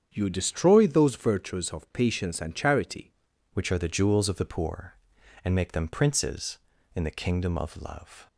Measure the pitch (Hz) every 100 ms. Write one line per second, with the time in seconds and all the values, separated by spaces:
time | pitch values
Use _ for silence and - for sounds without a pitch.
0 | _ - 98 92 - - 170 208 208 156
1 | 147 - 120 98 - 92 85 82 - -
2 | 120 - 92 82 82 - 143 139 90 -
3 | - _ _ _ _ - - 90 85 -
4 | 101 104 98 92 - - 80 82 95 _
5 | _ _ - - 90 92 87 82 80 -
6 | 147 139 - - - - _ _ _ -
7 | 78 - - 90 90 85 - - - 78
8 | - - -